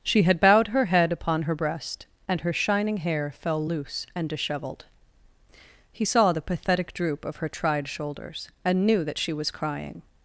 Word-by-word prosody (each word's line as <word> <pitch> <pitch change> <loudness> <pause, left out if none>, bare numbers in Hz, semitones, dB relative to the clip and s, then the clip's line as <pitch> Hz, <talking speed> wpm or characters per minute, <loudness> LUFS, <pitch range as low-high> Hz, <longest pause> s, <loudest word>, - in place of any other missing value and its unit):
She 215 -3 +4
had 180 -1 +4
bowed 205 +4 +8
her 260 +3 +2
head 175 -2 +4
upon 165 -1 -1
her 165 +1 -1
breast, 155 +1 -4 0.2
and 185 -3 -1
her 175 0 -1
shining 210 +3 +1
hair 155 -5 -2
fell 155 -2 -2
loose 155 -3 -4
and 165 -3 -3
disheveled. 150 -2 -5 1.1
He 220 - -3
saw 215 -3 +5
the 160 -2 -1
pathetic 180 +1 -1
droop 160 -4 -3
of - - -7
her 160 - -3
tried 150 -3 -2
shoulders, 145 +2 -8
and 185 +2 +2
knew 215 -6 +4
that 150 - -6
she 165 - -1
was 150 0 -2
crying. 145 - -6
170 Hz, 180 wpm, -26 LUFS, 155-185 Hz, 1.1 s, bowed